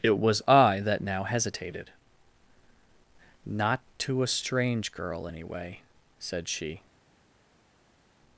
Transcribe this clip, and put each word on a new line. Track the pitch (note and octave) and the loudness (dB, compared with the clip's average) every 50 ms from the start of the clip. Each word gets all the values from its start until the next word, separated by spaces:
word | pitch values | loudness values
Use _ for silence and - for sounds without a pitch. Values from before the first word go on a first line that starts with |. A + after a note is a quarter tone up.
| - | 6
It | A2+ G#2 | 4 4
was | G2+ G#2+ A2+ G#2+ - - | 6 4 2 2 2 4
I | - C3 C#3 C3 G#2+ G2 G2 G2+ | 6 8 8 8 8 4 2 0
that | G#2+ G#2 - | 0 -2 0
now | - G2+ F#2+ F#2+ G2 | -2 -4 -4 -4 -2
hesitated. | G2+ A#2+ A#2+ A2+ G#2+ - - - F2 E2 F2 - - - _ _ _ _ _ _ - _ _ _ _ - - _ - - _ _ _ - - _ _ _ - - - - _ - | -2 -2 -2 -2 -2 -6 -8 -10 -10 -10 -12 -14 -14 -20 _ _ _ _ _ _ -20 _ _ _ _ -20 -20 _ -20 -20 _ _ _ -20 -20 _ _ _ -20 -20 -20 -20 _ -12
"Not | G#2 G#2 G#2 G#2 G#2+ B2+ B2+ - - - - | -8 -4 0 0 0 0 -2 -4 -18 -12 -10
to | - - C3 B2+ | -6 -2 0 0
a | B2+ | 0
strange | A#2+ - - - - B2+ B2+ B2 B2 A#2+ A2+ G#2 - | 0 -2 -4 -4 -2 0 0 0 0 0 -2 -4 -6
girl, | - - F2+ F2 E2 E2+ E2+ | -8 -8 -8 -6 -6 -8 -8
anyway!" | E2+ D#2+ D#2+ E2 F2 - F2 F2+ F2 F2 - - _ _ - _ _ _ _ | -10 -10 -12 -12 -10 -10 -10 -10 -10 -14 -16 -20 _ _ -20 _ _ _ _
said | - - F#2 F2 E2 - | -10 -6 -6 -6 -6 -6
she. | - - E2 D#2 D#2+ - - _ _ _ _ _ _ _ _ _ _ _ _ _ _ _ _ _ _ _ _ _ _ _ _ _ _ _ - _ _ | -8 -6 -6 -8 -8 -12 -16 _ _ _ _ _ _ _ _ _ _ _ _ _ _ _ _ _ _ _ _ _ _ _ _ _ _ _ -20 _ _